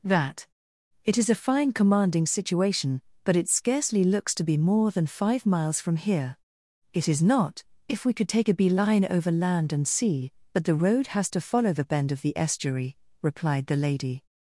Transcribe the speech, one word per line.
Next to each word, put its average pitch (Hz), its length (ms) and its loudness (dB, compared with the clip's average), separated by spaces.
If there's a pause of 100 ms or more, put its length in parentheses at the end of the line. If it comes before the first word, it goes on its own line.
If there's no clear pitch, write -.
"That! 175 440 0 (580)
It 208 100 2
is 233 140 2
a 226 80 2
fine, 269 360 0
commanding 196 520 2
situation, 175 760 -2 (200)
but 180 120 0
it 175 120 0
scarcely 240 560 0
looks 190 300 0
to - 100 -4
be 156 140 2
more 208 320 2
than 170 160 0
five 220 400 -2
miles 160 340 0
from 170 180 -2
here." 160 420 -2 (520)
"It 165 160 -2
is 151 140 0
not, 214 420 2 (240)
if - 160 -6
we 247 100 0
could - 180 -2
take 226 180 0
a 208 60 2
bee 185 160 4
line 202 360 2
over 175 280 0
land 170 400 0
and 147 160 0
sea, 139 420 -2 (220)
but 185 100 0
the 156 160 0
road 220 300 0
has 202 220 -2
to 185 100 -4
follow 233 320 0
the 147 100 -2
bend 143 300 -2
of 139 80 -6
the 147 160 -4
estuary," 135 600 -4 (260)
replied 143 440 -2
the 147 100 -2
lady. 139 460 -2 (200)